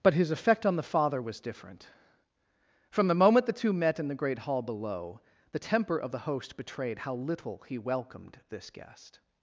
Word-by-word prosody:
But 190 -2 +8
his 170 -1 +3
effect 225 +7 +3
on 195 -3 +4
the 155 - -2
father 150 -5 +1
was 115 -4 -8
different. - - -13 1.0
From 210 -2 +3
the 170 - +4
moment 215 +8 +8
the 230 - 0
two 225 -3 0
met 165 -3 +2
in 155 - -3
the 140 - -4
great 135 -3 -2
hall 135 +1 -2
below, 105 -7 -7 0.3
the - - -4
temper 215 -7 +1
of 130 -4 -7
the 130 - -5
host 140 -1 -6
betrayed 120 -6 -6
how 130 -2 -5
little 150 +7 -6
he 130 - -6
welcomed 125 +1 -6
this - - -12
guest. - - -19
150 Hz, 195 wpm, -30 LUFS, 125-185 Hz, 1.0 s, But